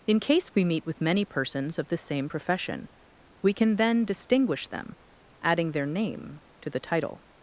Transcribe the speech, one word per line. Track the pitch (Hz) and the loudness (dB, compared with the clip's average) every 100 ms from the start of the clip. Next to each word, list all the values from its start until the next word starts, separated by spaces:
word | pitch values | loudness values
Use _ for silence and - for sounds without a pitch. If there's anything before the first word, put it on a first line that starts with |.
| - | 2
In | 214 | 2
case | - 330 - | 4 2 4
we | 208 | 2
meet | 175 160 | 2 0
with | - - | -2 -2
many | 160 196 | 2 2
persons | 202 - 131 139 139 170 | 0 -2 -2 -4 -4 -6
of | 143 | -4
the | 170 | -6
same | - 143 | -4 -4
profession, | 143 151 - 180 - 67 - - - _ - - | -4 -6 -2 -2 -4 -8 -12 -20 -20 _ -20 0
we | 196 | 0
can | 202 220 | 4 2
then | 208 226 233 | 4 2 2
distinguish | 214 196 - 262 247 139 - | 0 -4 2 2 4 -2 -4
them, | 92 - - - - - - | -10 -10 -18 -20 -20 -20 -4
adding | 165 170 165 | 0 2 0
their | 147 139 | -2 -2
name | 170 208 - - 147 - - | -2 -4 -6 -12 -16 -20 -12
to | 151 | -6
the | 139 | -6
title. | - 165 139 - - - | -2 -2 -2 -10 -20 -20